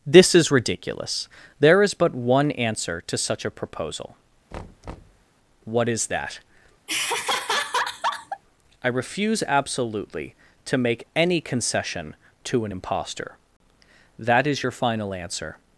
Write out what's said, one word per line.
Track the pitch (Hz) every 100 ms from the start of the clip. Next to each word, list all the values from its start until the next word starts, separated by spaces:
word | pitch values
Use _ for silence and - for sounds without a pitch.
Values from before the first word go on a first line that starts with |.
"This | - 180 180
is | 175 151
ridiculous. | 139 107 90 - - - - - - - _
There | 147 190
is | 202
but | - 170
one | 127 120 135 147
answer | - 117 107 - 85 -
to | -
such | - 110
a | 107
proposal." | - - - 78 - - - _ _ _ - - - - - - _ _ _ _ _
"What | - 117 117
is | 113 -
that?" | 85 71 - _ _ _ _ - - - 480 - 523 - - - 480 - - - - - - _ _ _ _
"I | 127
refuse | 123 123 - 214 220 -
absolutely | 139 139 - 117 107 - 82 67 _ _ _
to | - 131
make | 120 117 -
any | 151 175 170
concession | - 123 - 107 - 90 76 - _ _ -
to | 123
an | 107
impostor." | 92 - 92 73 - - - _ _ _ _ _ _ _ -
"That | 113 120
is | 143 139
your | 127
final | - 123 110 104
answer?" | 92 87 - 80 - _